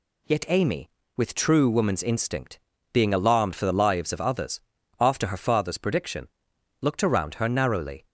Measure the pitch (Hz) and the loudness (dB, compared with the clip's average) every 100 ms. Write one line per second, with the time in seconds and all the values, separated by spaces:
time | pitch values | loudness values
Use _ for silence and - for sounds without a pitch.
0 | _ _ _ 156 - 180 165 76 - _ | _ _ _ -4 0 0 2 -2 -8 _
1 | _ - 117 - - 156 131 113 107 95 | _ -6 -4 -2 2 4 4 2 0 -2
2 | - 117 - 76 - - _ _ _ 127 | -2 -4 -4 -8 -8 -20 _ _ _ 2
3 | 107 98 104 117 101 87 98 92 104 90 | 2 4 4 4 2 -2 0 2 2 2
4 | 82 78 101 127 80 - _ _ _ _ | -4 -4 -4 -4 -8 -10 _ _ _ _
5 | 123 139 95 95 - 113 90 - - 165 | 0 2 -4 -4 0 0 0 -6 -4 -4
6 | - 76 65 _ _ _ _ _ 139 - | -4 -10 -12 _ _ _ _ _ -6 -2
7 | 190 110 76 - 113 127 131 101 71 69 | 0 0 -2 -4 -2 0 0 0 -4 -12
8 | _ | _